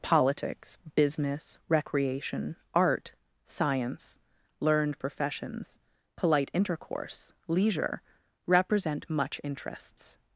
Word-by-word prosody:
Politics, 145 -4 +2 0.2
business, 145 0 +1
recreation, 140 -4 0 0.2
art, - - +3 0.3
science, 130 -4 -2 0.4
learned 150 -1 +2
professions, 140 +1 -5 0.4
polite 150 -5 +3
intercourse, 175 -2 -3
leisure, 185 +2 +1 0.4
represent 180 -4 +3
much 155 -3 -1
interests. 140 -1 -9
150 Hz, 75 wpm, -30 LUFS, 140-165 Hz, 0.4 s, art